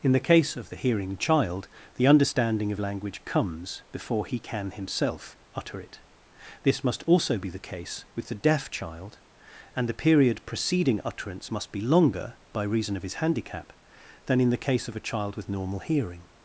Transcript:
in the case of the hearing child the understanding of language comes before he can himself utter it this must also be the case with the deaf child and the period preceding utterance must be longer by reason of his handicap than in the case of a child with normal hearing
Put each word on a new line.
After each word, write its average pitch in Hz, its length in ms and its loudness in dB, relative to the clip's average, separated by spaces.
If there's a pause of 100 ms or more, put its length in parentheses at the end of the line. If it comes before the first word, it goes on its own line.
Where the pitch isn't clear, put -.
in 131 100 4
the 123 140 2
case 170 300 6
of 113 140 -10
the - 100 -12
hearing 98 380 0
child 98 500 2 (280)
the 123 100 4
understanding 113 680 4
of 98 80 -4
language 101 480 -6
comes 90 640 -4
before - 360 -4
he 123 120 -4
can 101 300 -6
himself - 720 -6 (160)
utter - 260 -10
it - 200 -20 (600)
this - 220 2
must 123 220 -2
also 165 340 2
be 92 100 -6
the 90 160 -10
case - 400 -10 (100)
with - 140 -6
the 117 60 -4
deaf 151 340 0
child 85 480 -10 (580)
and 123 140 -2
the 113 60 -4
period 143 500 4
preceding 143 580 0
utterance - 480 -8
must 110 220 -6
be 98 80 -6
longer 123 540 2 (180)
by 107 120 -2
reason 101 340 0
of 90 60 -6
his 92 120 -8
handicap 135 560 -4 (540)
than 127 160 4
in 123 80 4
the 120 160 -2
case 127 240 0
of 107 80 -10
a - 80 -10
child 104 320 -4
with 104 100 -10
normal 98 320 -4
hearing 92 460 -4 (200)